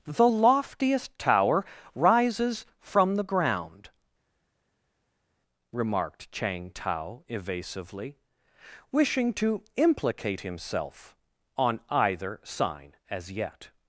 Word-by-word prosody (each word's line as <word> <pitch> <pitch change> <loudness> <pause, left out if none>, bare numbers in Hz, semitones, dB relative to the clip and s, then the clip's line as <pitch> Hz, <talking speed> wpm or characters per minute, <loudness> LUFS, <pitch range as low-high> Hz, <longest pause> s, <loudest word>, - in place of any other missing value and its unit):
"The 165 +10 +5
loftiest 260 +3 +3
tower - - +4 0.3
rises 235 -1 +3
from 195 -1 +3
the 205 - 0
ground," 105 - -2 1.8
remarked 115 -4 -3
Chang 90 -3 -4
Tao 85 +12 -6
evasively, 100 +4 -8 0.7
wishing 260 -4 +2
to 220 -1 0
implicate 265 - +1
himself 90 -4 -7 0.4
on - - +2
either - - 0
sign 70 -1 -4
as 90 +1 -7
yet. 110 +2 -7
140 Hz, 85 wpm, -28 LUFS, -, 1.8 s, The